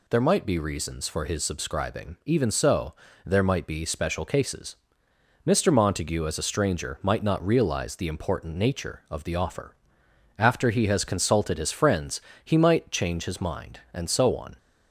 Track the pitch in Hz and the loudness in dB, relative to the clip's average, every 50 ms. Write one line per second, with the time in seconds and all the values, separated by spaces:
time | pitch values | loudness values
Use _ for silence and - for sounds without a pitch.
0 | _ _ - 117 123 151 196 208 - - 90 82 76 78 73 76 - - 65 65 | _ _ 0 2 4 4 2 2 2 0 -2 0 -2 -4 -4 -4 -6 -8 -8 -10
1 | - - - 82 73 - 85 76 - - 78 - - - - 78 67 60 58 58 | -10 -6 -4 -4 -4 -2 -4 -4 -4 -6 -6 -6 -6 -4 -4 -4 -4 -4 -6 -10
2 | 50 - 87 _ _ - 160 160 131 110 - - - 147 117 78 - - - _ | -12 -12 -16 _ _ 0 0 2 2 0 0 2 4 4 4 2 0 -6 -12 _
3 | - - - _ _ - 95 98 98 92 92 87 - - 78 78 80 - - - | -20 -20 -20 _ _ 2 2 4 4 4 2 0 -2 -4 -6 -6 -4 -6 -4 -4
4 | 82 80 - - - - - 143 131 - - - - - - _ _ _ _ _ | -4 -4 -4 -6 -6 -2 0 0 0 -2 -6 -10 -12 -16 -16 _ _ _ _ _
5 | _ _ _ _ _ _ _ _ _ 156 202 - - 190 156 117 104 101 95 - | _ _ _ _ _ _ _ _ _ 2 2 4 4 6 6 6 6 6 2 0
6 | 85 76 82 82 78 78 78 - - - - - 101 98 90 82 - 64 67 - | -4 -2 -2 -2 -2 -2 -4 -4 -6 -4 0 0 2 2 0 -2 -4 -8 -10 -4
7 | - 95 107 - 104 104 95 - - 95 113 131 113 85 71 67 64 60 - - | 0 0 0 2 2 -2 -2 0 0 2 2 4 4 2 0 -2 -4 -8 -8 -6
8 | 90 80 78 - - - 95 - - 82 80 87 101 131 139 - - - - - | -6 -6 -6 -4 -2 -4 -4 -4 -4 -8 -4 0 0 0 0 -2 -8 -12 -12 -14
9 | _ _ - 80 76 87 82 87 92 78 - - - - _ _ _ _ _ _ | _ _ -10 -8 -6 -4 -2 -2 -2 -4 -6 -12 -14 -16 _ _ _ _ _ _
10 | _ _ _ _ _ _ _ - 107 120 123 - - 120 104 123 113 98 101 95 | _ _ _ _ _ _ _ 2 2 2 2 4 0 0 2 2 2 2 2 0
11 | - - 101 92 - - 110 104 101 - 90 80 78 - - - 156 147 110 78 | 0 -4 -4 -4 2 2 2 2 2 0 -4 -4 -4 -6 0 4 4 4 4 2
12 | 71 69 - - _ - - - _ - 165 160 165 165 165 - - - - - | -2 -6 -10 -12 _ -18 -20 -20 _ 2 4 6 6 6 4 2 0 -4 -4 -2
13 | - 87 85 82 - - 90 - 95 87 71 57 - - - - - _ - 90 | -2 -2 -2 -2 -4 -6 -6 -4 -4 -4 -4 -6 -12 -16 -18 -20 -20 _ -8 -8
14 | 85 - - - 131 117 80 - 62 73 - _ _ _ _ _ _ _ | -4 -2 0 2 2 2 2 0 -8 -14 -18 _ _ _ _ _ _ _